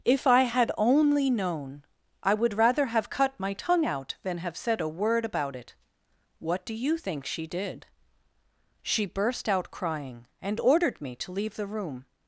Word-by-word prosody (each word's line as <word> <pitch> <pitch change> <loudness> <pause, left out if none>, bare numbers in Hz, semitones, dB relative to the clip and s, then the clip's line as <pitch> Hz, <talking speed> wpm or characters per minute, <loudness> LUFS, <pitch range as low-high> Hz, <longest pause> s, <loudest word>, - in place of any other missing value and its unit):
"If 265 +3 +3
I 255 -1 +8
had 245 -1 +2
only 285 +4 +4
known, 160 - -2 0.4
I 195 - +4
would 215 0 +1
rather 245 +6 +4
have 225 -3 0
cut 270 -3 +1
my 195 +1 -2
tongue 345 - +2
out 135 - -3
than 180 -2 -3
have 170 -1 -6
said 225 -5 -1
a 160 - -1
word 215 +8 0
about 145 -11 -3
it. 125 -1 -13 0.6
What 170 +3 -3
do 225 - -6
you 270 +9 0
think 170 - -6
she 160 0 -4
did? 180 +3 -6 1.0
She 215 - +1
burst 210 +5 -2
out 190 -3 0
crying, 140 -8 -6
and 205 +3 -3
ordered 325 - +4
me 130 -4 -7
to 180 - -6
leave 210 +2 -3
the 210 -1 -4
room." 175 -12 -6
205 Hz, 180 wpm, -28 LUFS, 165-245 Hz, 1.0 s, I